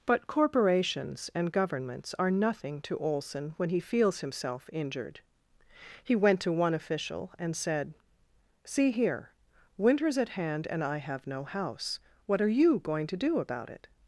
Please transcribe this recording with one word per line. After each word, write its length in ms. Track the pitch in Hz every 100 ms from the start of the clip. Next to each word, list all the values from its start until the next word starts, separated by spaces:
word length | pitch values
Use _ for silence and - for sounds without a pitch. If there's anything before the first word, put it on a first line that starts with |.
But 220 | - 240 -
corporations 1000 | 302 302 269 202 185 180 - 135 139 -
and 160 | 170 170
governments 640 | 196 190 135 127 127 - -
are 140 | 185
nothing 500 | 190 214 220 139 147
to 160 | - 165
Olson 560 | 151 147 - 139 147 156
when 120 | 175
he 100 | 175
feels 420 | - 233 208 -
himself 480 | 139 - 131 127 -
injured. 480 | 156 143 143 101 - _ _ _ _ _ - - -
He 120 | -
went 260 | 233 202 185
to 100 | 185
one 220 | 165 170
official 580 | 160 - 156 - 85 185 -
and 180 | 170
said, 380 | 160 175 156 143 - _ _ _ _ _ _
"See 280 | - - 277
here! 400 | 220 214 123 - _ _ _ _ -
Winter's 400 | 214 285 311 269
at 120 | 233
hand 380 | - 165 151 160
and 160 | 165
I 140 | 143 147
have 280 | 143 135 -
no 160 | 135
house, 560 | 139 196 170 110 - - _ _ -
what 140 | 196
are 80 | 214
you 320 | 233 330 233
going 260 | 156 156 156
to 80 | 185
do 220 | 277 311
about 320 | - 123 113
it?" 180 | - - _